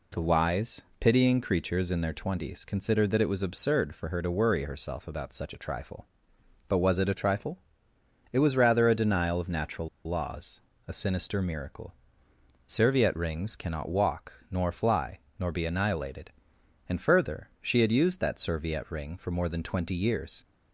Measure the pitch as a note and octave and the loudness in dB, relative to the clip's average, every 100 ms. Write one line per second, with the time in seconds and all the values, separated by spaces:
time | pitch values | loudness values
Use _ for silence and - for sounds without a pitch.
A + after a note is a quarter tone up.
0 | _ - E2 E2 E2+ F2+ A2+ - - _ | _ -4 2 4 4 0 -2 -6 -12 _
1 | A#2+ B2 B2+ B2+ - F2+ - F2+ F2+ F2 | 4 6 4 2 2 -2 0 -2 0 0
2 | E2 D#2 G2 F#2 - - - G2+ - G#2+ | -2 -2 -4 -4 -6 -8 -6 -4 0 2
3 | G#2 G#2 G2+ F#2+ F#2+ - - D3+ D2+ - | 4 2 2 0 -2 -2 0 0 -2 -6
4 | D#2+ F2+ F2 F2 A2+ F2 C#2 C2 - C2 | -4 -2 -2 0 2 2 -2 -6 -6 -8
5 | - D2+ C2+ - C#2+ - - B1 - - | -8 -8 -8 -8 -8 -8 -8 -8 -8 -16
6 | - _ _ _ _ _ _ F#2 F#2 F2+ | -18 _ _ _ _ _ _ 2 2 2
7 | F#2+ G2 G#2 G2 - F3+ _ _ _ _ | 0 0 0 0 -4 -10 _ _ _ _
8 | _ _ _ B2+ D3 C3 A#2+ A#2 A#2 A2 | _ _ _ 2 2 4 4 6 4 4
9 | G#2+ F#2+ E2+ F2 F2 E2 D2+ - D#2+ _ | 4 2 2 0 -2 -2 -4 -6 -10 _
10 | E2 E2+ D2 - - - _ _ - - | -4 -4 -4 -8 -12 -14 _ _ -6 -2
11 | G2 F#2 - G2+ F#2 D#2 C#2 - - - | 0 -2 -2 -2 -2 -4 -8 -12 -16 -16
12 | _ _ _ _ _ _ - - A#2 C3+ | _ _ _ _ _ _ -8 2 4 6
13 | G#2+ E2 E2 D#2 G2 - E2+ D#2+ - F#2 | 2 2 -2 -2 -4 -4 -4 -4 -2 2
14 | F#2+ C#2+ - - _ F2+ F2 - A2+ G2 | 2 0 -14 -20 _ -2 -2 0 0 0
15 | B1+ - _ - F2+ E2 E2 F2 G#2 E2+ | -2 -12 _ -6 -4 -2 -2 0 0 -2
16 | C#2 C2+ - _ _ _ _ _ - F2 | -4 -10 -16 _ _ _ _ _ -6 -2
17 | - F3+ D3 D2+ - _ - A#2+ A2 A#2 | 4 4 2 -8 -12 _ 0 2 4 4
18 | F3 F3+ D2 - - D#2+ D#2+ D#2 - D#2+ | 2 0 -4 -2 -2 -2 -2 -4 -4 -8
19 | D2 F2+ - F2 F2 E2 D#2+ F#2 E2+ F2+ | -6 -8 -4 -2 0 -2 -2 -4 -2 0
20 | G#2+ G2+ - - - _ _ | 0 0 -4 -10 -12 _ _